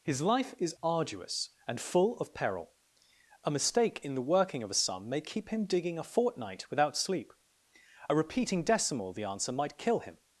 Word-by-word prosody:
His 150 -4 -1
life 245 +7 +2
is 170 -5 -2
arduous 165 -2 -1 0.2
and - - -4
full 190 +6 +3
of - - -6
peril. - - -3 0.7
A - - 0
mistake 210 - +3
in 140 -2 -5
the 130 - -1
working 165 -2 +3
of 105 - -8
a - - -3
sum 95 +3 +3
may 140 +5 -2
keep 215 +7 -7
him 220 -1 -1
digging 175 -3 0
a - - -5
fortnight 230 - -1
without 145 -2 +3
sleep. 185 -5 -1 0.8
A 145 - +4
repeating 175 +3 +1
decimal 165 - +2
the 105 - -7
answer 100 +5 -2
might 145 +3 -3
kill 235 0 +2
him. - - -15
165 Hz, 185 wpm, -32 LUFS, 140-205 Hz, 0.8 s, A